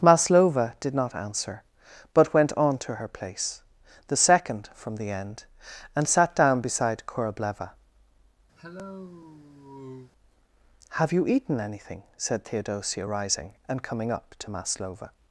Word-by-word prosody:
Maslova 170 -7 +7
did 140 -1 -5
not 130 -3 -1
answer, 105 +1 -6 0.5
but 160 -1 +7
went 150 -2 +5
on 145 -3 +3
to 120 - -7
her 110 0 -9
place, 95 -3 -6 0.5
the 140 - -2
second 175 -14 +5
from 115 -3 -11
the 105 -1 -7
end, 100 +3 -9 0.5
and 145 +1 +1
sat 175 0 +5
down 130 -2 +5
beside 120 -2 -2
Korableva. 105 -3 -6 3.2
"Have 160 0 0
you 180 +1 +2
eaten 245 - 0
anything?" 105 -1 -10
said - - -3
Theodosia, 100 -3 -5
rising 100 -1 -3
and 130 0 -4
coming 115 -1 -5
up 115 - -7
to 105 - -11
Maslova. 95 -1 -6
115 Hz, 125 wpm, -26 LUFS, 105-150 Hz, 3.2 s, Maslova